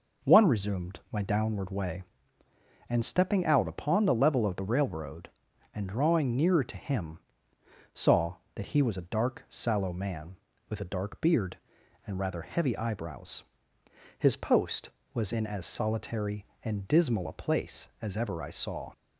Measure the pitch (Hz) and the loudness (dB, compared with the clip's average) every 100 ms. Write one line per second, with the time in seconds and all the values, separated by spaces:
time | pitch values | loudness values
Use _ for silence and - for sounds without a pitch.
0 | _ _ - - 208 110 101 95 87 - | _ _ 6 8 8 4 0 -2 -4 -10
1 | _ 104 98 104 110 104 95 95 95 85 | _ -6 0 0 0 -2 -2 -2 -2 -4
2 | - _ _ _ _ _ _ _ - 120 | -10 _ _ _ _ _ _ _ -2 0
3 | 117 - 185 196 170 143 85 - - 180 | 2 0 2 2 4 2 2 -4 0 2
4 | 202 113 139 143 104 87 98 127 135 82 | 2 4 4 4 0 -2 -2 0 0 -2
5 | 73 80 - _ _ _ _ 107 98 104 | -6 -8 -14 _ _ _ _ -8 -6 0
6 | 156 170 139 120 170 175 - - - 127 | 2 2 0 2 4 2 0 -8 -2 -2
7 | 80 82 _ _ _ _ _ - _ - | -2 -10 _ _ _ _ _ -20 _ 0
8 | - 98 82 - _ - 101 143 131 92 | 4 4 2 -6 _ -10 -2 2 2 -2
9 | 85 110 127 127 - - - 107 95 87 | -4 0 0 -4 -10 -2 0 2 0 -2
10 | 98 80 82 92 _ _ _ 104 90 95 | -4 -4 -8 -16 _ _ _ -6 -4 -4
11 | 101 - 165 143 92 - _ _ _ _ | -4 -2 2 2 0 -8 _ _ _ _
12 | - 95 95 87 - - 156 104 117 104 | -8 -4 -2 -4 -4 -2 0 -2 -4 -4
13 | 82 65 - - - _ _ _ _ - | -6 -8 -10 -12 -14 _ _ _ _ -20
14 | - _ 143 - - 220 90 - - _ | -20 _ 2 2 2 2 2 -8 -10 _
15 | _ - 107 113 107 104 - - 107 110 | _ -2 0 0 -2 -2 0 0 0 -2
16 | - 113 104 101 - _ 113 104 98 160 | -2 -2 -2 -4 -10 _ -4 -4 2 2
17 | 151 107 82 - - 156 67 - - _ | 4 0 -2 -6 -2 -2 0 -6 -6 _
18 | 107 95 113 85 73 - - 82 65 - | -6 -2 -2 -4 -6 -6 -4 -6 -8 -14
19 | _ | _